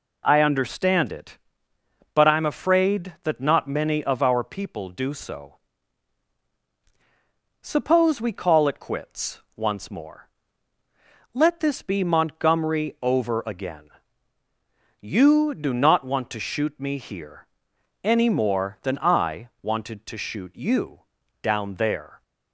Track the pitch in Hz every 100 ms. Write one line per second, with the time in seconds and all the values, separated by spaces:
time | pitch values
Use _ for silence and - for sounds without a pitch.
0 | _ _ - 151 151 139 127 - 185 185
1 | 120 78 - - _ _ _ _ _ _
2 | _ - 151 156 156 - - 185 190 202
3 | 175 - 160 147 139 160 139 139 156 151
4 | 143 123 131 123 117 - 196 107 95 90
5 | 135 143 - 73 71 _ _ _ _ _
6 | _ _ _ _ _ _ _ _ _ _
7 | _ _ _ _ _ _ - 294 - 339
8 | 330 285 233 - 180 160 147 - - 92
9 | - - - - _ - 110 104 - 92
10 | 78 - _ _ _ _ _ _ _ _
11 | _ _ _ 240 330 339 302 - - 202
12 | 180 165 160 - 160 165 156 156 151 -
13 | 127 131 120 113 110 90 92 76 76 _
14 | _ _ _ _ _ _ _ _ _ _
15 | 104 151 285 302 302 196 147 123 143 170
16 | 131 135 123 113 - - 151 - 139 139
17 | - 92 76 76 _ _ _ _ _ _
18 | - 233 233 160 107 95 98 104 135 139
19 | 156 156 82 80 120 _ 104 110 104 107
20 | - 110 - 107 92 - 120 240 76 73
21 | _ _ _ _ 110 107 101 90 110 87
22 | 76 - _ _ _